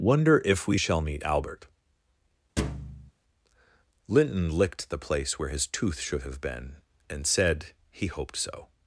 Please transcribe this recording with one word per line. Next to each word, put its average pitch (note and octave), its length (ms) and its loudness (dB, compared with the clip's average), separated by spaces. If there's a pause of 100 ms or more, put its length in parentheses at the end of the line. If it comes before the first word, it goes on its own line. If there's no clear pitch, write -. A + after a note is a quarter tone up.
"Wonder D3 440 6
if F#2+ 220 2
we G2 120 2
shall E2+ 240 2
meet D2+ 240 -4
Albert." D2+ 420 -2 (2500)
Linton G2+ 420 4
licked F2 400 0
the - 80 -4
place C#2+ 400 -2
where D2 120 -4
his C#2+ 180 -4
tooth - 340 -4
should C#2+ 220 -4
have C#2 180 -10
been, C2 360 -10 (340)
and D2 160 -8
said E2 480 0 (160)
he - 160 -6
hoped D#2 300 -8
so. - 340 -10 (160)